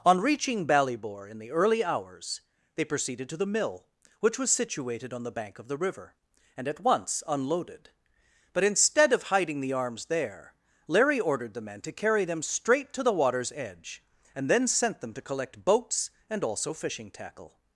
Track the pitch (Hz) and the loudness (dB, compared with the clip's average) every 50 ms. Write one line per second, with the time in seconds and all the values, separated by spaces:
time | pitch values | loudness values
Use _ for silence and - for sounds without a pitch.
0 | _ 175 185 180 196 285 302 - - 269 240 214 165 131 147 143 139 131 120 110 | _ 6 4 6 4 0 0 0 -2 -4 -2 -2 2 4 4 4 4 2 -2 -6
1 | 104 107 101 101 98 101 110 110 107 117 147 165 185 220 226 226 202 175 151 117 | -8 -10 -10 -10 -14 -14 -14 -14 -12 -4 0 2 4 4 4 2 0 0 -2 -2
2 | 92 92 92 85 - - - - _ _ _ _ _ _ _ - 156 147 151 131 | -4 -6 -16 -16 -10 -10 -10 -12 _ _ _ _ _ _ _ -4 -2 -2 -2 -2
3 | - - 127 113 131 127 160 160 196 202 202 226 196 117 92 92 _ _ _ _ | -2 -4 -6 -8 -8 -10 -4 -4 -4 -2 0 -2 -2 -2 -4 -8 _ _ _ _
4 | _ _ _ _ - 220 220 - 262 226 - - 240 - - 160 131 123 117 113 | _ _ _ _ 0 0 2 2 0 0 2 0 0 -4 -4 -6 -4 -4 -6 -6
5 | 127 120 127 123 120 120 104 117 107 101 - - 113 120 143 143 180 190 - 104 | -6 -8 -8 -8 -8 -6 -6 -8 -8 -8 -12 -18 -8 -8 -6 -4 -4 -4 -4 -6
6 | 90 - _ _ _ _ _ _ _ _ _ - 127 139 151 - 180 254 226 127 | -16 -18 _ _ _ _ _ _ _ _ _ -6 -4 -4 -4 0 2 4 4 4
7 | 92 - - - - - 147 139 131 135 165 180 151 - 92 - _ - _ _ | 2 -4 -6 -6 -2 -2 -2 -2 0 0 0 -2 -2 -6 -12 -18 _ -20 _ _
8 | _ _ _ _ _ _ _ _ _ _ _ 180 185 208 202 - - - - 302 | _ _ _ _ _ _ _ _ _ _ _ 0 0 2 4 4 2 4 6 6
9 | 302 285 254 196 - - 190 196 180 160 151 143 135 131 131 131 127 123 117 107 | 6 6 6 0 2 2 2 2 2 0 -2 -2 -2 -2 0 0 -2 -2 -4 -8
10 | - _ 165 165 143 107 95 85 - - _ _ _ _ _ _ _ - 156 202 | -6 _ -2 -2 -2 -2 -6 -14 -20 -20 _ _ _ _ _ _ _ 2 4 6
11 | 262 294 294 254 180 160 139 120 120 113 98 120 110 104 101 104 - 160 - - | 6 6 4 2 2 2 0 0 -2 -8 -8 -10 -10 -10 -12 -10 -10 -12 -8 -2
12 | 202 220 220 208 190 170 170 160 151 - - - _ 220 247 285 262 - - 254 | 0 2 2 2 2 0 -2 -4 -4 -4 -6 -4 _ 4 4 4 4 -6 -8 0
13 | 262 247 208 170 143 127 123 127 120 - - 147 131 104 92 85 80 - - - | 0 2 4 4 4 4 4 0 -2 -4 -6 -8 -10 -10 -10 -14 -16 -16 -16 -16
14 | _ _ _ _ _ _ _ 135 135 135 180 240 262 233 - - 233 226 180 _ | _ _ _ _ _ _ _ -4 2 4 4 4 4 2 2 2 0 0 -2 _
15 | - 113 104 135 - - 139 135 131 - - 104 - 180 208 247 240 _ - - | -10 -10 -10 -12 -8 -6 -4 -4 -4 -8 -10 -4 2 4 4 4 2 _ -4 -4
16 | - - _ _ _ _ 220 208 156 113 104 - - 147 160 - - 151 - - | -4 -6 _ _ _ _ -4 -2 -2 -2 -2 -4 -4 -6 -6 -6 -6 -6 -6 -8
17 | 110 98 - - 104 87 _ - 90 78 _ _ _ _ _ | -12 -14 -14 -14 -14 -14 _ -16 -20 -20 _ _ _ _ _